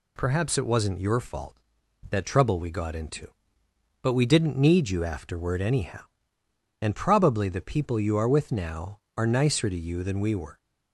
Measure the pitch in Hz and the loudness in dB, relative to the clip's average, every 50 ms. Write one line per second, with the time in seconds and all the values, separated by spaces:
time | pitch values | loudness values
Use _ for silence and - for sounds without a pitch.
0 | _ _ _ - - 131 131 165 165 139 - 139 127 - 117 120 104 101 92 87 | _ _ _ -4 -2 0 0 0 0 0 -2 -2 0 2 0 2 2 0 -2 -2
1 | 95 101 113 123 - - - - 71 - _ _ _ _ _ _ _ _ _ _ | 0 0 0 0 -2 -6 -10 -10 -10 -12 _ _ _ _ _ _ _ _ _ _
2 | - - - 98 95 - - 139 139 110 95 85 82 85 82 95 82 80 80 82 | -8 -4 -4 -4 -4 2 2 2 4 4 2 -2 -4 -6 -6 -6 -6 -6 -6 -8
3 | 80 78 - - - - _ _ _ _ _ _ _ _ _ _ _ _ _ _ | -8 -10 -10 -14 -16 -18 _ _ _ _ _ _ _ _ _ _ _ _ _ _
4 | - 131 123 127 123 117 147 165 165 151 127 131 139 151 175 185 147 98 92 85 | -4 0 2 2 4 6 6 4 4 2 2 4 6 6 6 6 4 2 -2 -2
5 | 82 82 78 - - - 90 85 85 87 90 90 95 107 135 127 76 - - - | -2 -4 -6 -8 -8 -10 -8 -4 -2 -2 -2 0 0 0 0 -2 -2 -6 -10 -18
6 | - _ _ _ _ _ _ _ _ _ _ _ _ _ _ _ 110 107 104 - | -18 _ _ _ _ _ _ _ _ _ _ _ _ _ _ _ -4 -4 -4 -2
7 | - 175 202 214 185 156 117 107 101 98 90 - - - - 151 147 - 123 110 | 0 2 4 4 4 4 2 2 -2 -2 -2 -6 -8 -4 -4 -4 -2 -2 -2 0
8 | 104 104 107 104 110 123 139 151 147 - 131 104 87 80 80 80 87 98 101 _ | 0 0 0 2 2 4 2 2 2 0 -4 -4 -4 -6 -8 -8 -10 -12 -14 _
9 | _ _ _ - 113 113 117 127 147 151 - - - 104 92 87 82 85 87 87 | _ _ _ -2 0 2 2 2 2 2 0 0 -2 -2 -4 -4 -4 -4 -4 -4
10 | 90 98 95 98 101 110 110 92 80 76 - _ _ _ _ _ _ _ | -4 -4 -2 -2 -2 -2 -2 -4 -6 -10 -16 _ _ _ _ _ _ _